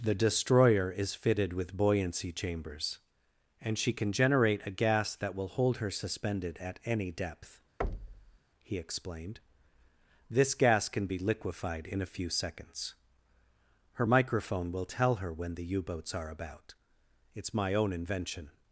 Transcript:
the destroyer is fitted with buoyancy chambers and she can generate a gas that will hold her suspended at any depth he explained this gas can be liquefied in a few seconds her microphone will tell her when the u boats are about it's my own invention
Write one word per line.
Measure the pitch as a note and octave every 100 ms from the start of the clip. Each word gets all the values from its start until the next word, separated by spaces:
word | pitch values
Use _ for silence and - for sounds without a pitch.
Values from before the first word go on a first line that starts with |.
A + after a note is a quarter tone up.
the | A2
destroyer | G2+ A2 - - B2+ B2+ G#2 F#2
is | F#2 G2
fitted | - A#2+ G#2 F#2+
with | F2 F2 F#2
buoyancy | G#2 G#2 F2+ - F#2
chambers | D#2+ F2+ E2 D2+ D2 - - _ _ _ _ _ _
and | A2+ A2
she | -
can | A2+ G#2
generate | G2+ C3 C#3 A2 G#2
a | -
gas | F#2+ A2 G#2+ G#2
that | - G2+
will | F#2+ F#2+
hold | - B2+ A#2+
her | G#2
suspended | - F#2+ - G#2+ G2+ F2+ E2
at | F2+ -
any | - A2+ F#2
depth | E2+ F2+ - - - _ _ - - - - - _ _ _
he | - F#2+
explained | D#2+ - F#2 E2 F2 A2 _ _ _ _ _ _ _ _ _
this | A#2 C3+
gas | - B2+ G#2+ -
can | A2 G2
be | F#2
liquefied | F#2+ A2 F#2+ - F2+ D#2+ D#2
in | G2
a | F2+
few | - E2+
seconds | - F2 - - - - - _ _ _ _ _ _ _ _ _
her | -
microphone | A2+ B2+ B2+ A2+ - F#2+ F2
will | F#2
tell | F2+ - B2+ A2
her | F#2
when | D#2+ E2+
the | F2 F2
u | G2
boats | F2+ E2 -
are | F#2 D#2
about | D2+ D#2+ C#2 - - _ _ _ _ _
it's | G#2+ -
my | G#2+ F#2+
own | G#2 G#2+
invention | F2 E2+ F#2+ F2 - D2 _ _